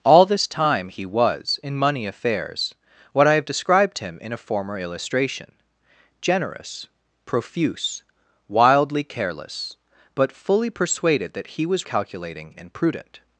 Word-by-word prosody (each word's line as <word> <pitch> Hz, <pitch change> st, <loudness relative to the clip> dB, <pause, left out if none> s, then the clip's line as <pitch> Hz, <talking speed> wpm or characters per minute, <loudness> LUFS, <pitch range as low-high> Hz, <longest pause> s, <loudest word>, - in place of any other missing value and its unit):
All 175 Hz, +4 st, +10 dB
this 200 Hz, 0 st, +1 dB
time 150 Hz, -12 st, 0 dB
he 95 Hz, +1 st, -10 dB
was, 115 Hz, +6 st, +1 dB
in 140 Hz, -1 st, -7 dB
money 140 Hz, -5 st, +1 dB
affairs, 95 Hz, -, -3 dB, 0.4 s
what 145 Hz, +2 st, +6 dB
I 150 Hz, -, +7 dB
have 155 Hz, -2 st, +1 dB
described 185 Hz, +7 st, +3 dB
him 90 Hz, -5 st, -10 dB
in 110 Hz, +1 st, -9 dB
a -, -, -6 dB
former 100 Hz, -3 st, -5 dB
illustration 125 Hz, +10 st, -3 dB, 0.7 s
generous, -, -, -3 dB, 0.4 s
profuse, -, -, -3 dB, 0.4 s
wildly 140 Hz, +5 st, +5 dB
careless, 145 Hz, -, -6 dB, 0.4 s
but 135 Hz, -1 st, +1 dB
fully 215 Hz, +4 st, 0 dB
persuaded 170 Hz, -, 0 dB
that -, -, -9 dB
he 155 Hz, -, -4 dB
was 185 Hz, 0 st, -2 dB
calculating 85 Hz, -, -6 dB
and 85 Hz, 0 st, -17 dB
prudent. 165 Hz, -, -4 dB
140 Hz, 135 wpm, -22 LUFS, 100-155 Hz, 0.7 s, All